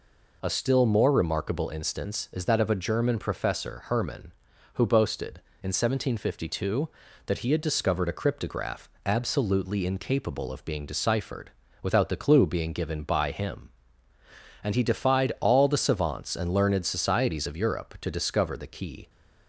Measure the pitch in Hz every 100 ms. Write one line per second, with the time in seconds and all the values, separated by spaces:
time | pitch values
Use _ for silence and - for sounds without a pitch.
0 | _ _ _ _ 92 - - 131 120 104
1 | 131 135 85 78 - 82 80 78 76 -
2 | 98 101 - - 90 113 104 98 87 113
3 | 120 117 - 92 107 92 64 57 - 120
4 | 85 55 52 - _ _ _ - 110 113
5 | 110 - - - _ _ 95 - 120 131
6 | 127 117 98 - 82 - 101 113 160 -
7 | - - - - 120 151 151 - 101 90
8 | 85 - 143 - 82 62 53 - - _
9 | - 110 123 - 107 98 87 101 90 95
10 | - 135 87 69 65 64 - 76 73 -
11 | - 110 - 50 - _ _ _ 95 107
12 | 92 90 - 147 87 87 82 80 80 78
13 | 71 80 73 - 101 65 - _ _ _
14 | _ _ - - - - 107 104 120 -
15 | 131 131 135 - 101 131 139 139 - 101
16 | 82 57 - - 87 95 101 98 - -
17 | - 98 127 78 73 78 107 69 - -
18 | 92 82 - 107 82 73 73 - 90 82
19 | - _ _ _